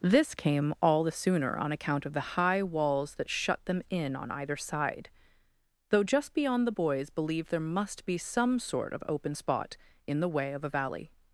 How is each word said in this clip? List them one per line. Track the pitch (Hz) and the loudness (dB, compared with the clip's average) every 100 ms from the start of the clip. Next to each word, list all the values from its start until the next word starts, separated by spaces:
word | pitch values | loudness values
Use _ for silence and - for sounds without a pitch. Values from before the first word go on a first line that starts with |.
This | 180 247 311 | 6 6 4
came | - 151 143 147 - | 0 0 2 0 2
all | 165 156 | 4 4
the | 165 | 2
sooner | - 190 180 131 | 0 0 2 0
on | - 147 | -2 -4
account | 151 - 143 143 | -4 -2 -2 -2
of | |
the | 143 - | -4 -2
high | - 180 190 | 0 2 2
walls | 196 160 151 139 147 | 0 0 2 2 -2
that | - - | -6 -4
shut | - - - | -2 0 -2
them | - 180 - | 0 -4 -2
in | 180 139 | -2 -2
on | 135 120 | -4 -6
either | 143 143 143 | -6 -4 -6
side; | - 151 143 - - - _ _ _ _ _ _ _ | -4 -2 -2 -2 -14 -20 _ _ _ _ _ _ _
though | 208 | 2
just | 202 277 - | 4 2 2
beyond | - 277 247 240 | 0 2 2 0
the | |
boys | 214 160 135 139 | 2 0 0 -2
believed | - 156 160 160 | -2 0 -2 0
there | 170 | -2
must | 160 180 208 - | 0 -2 -2 -6
be | - 180 | -4 -4
some | - - 247 254 | -2 0 2 0
sort | - 127 - | -2 -4 -4
of | - - | -6 -4
open | 151 147 | -4 -4
spot, | 147 - 120 - - - _ | -4 -2 -2 -2 -12 -20 _
in | - 147 | -4 -2
the | 175 | 0
way | 151 139 | -2 -2
of | 143 | -6
a | 147 | -4
valley. | 143 135 - 156 - _ | -2 -2 -6 -12 -20 _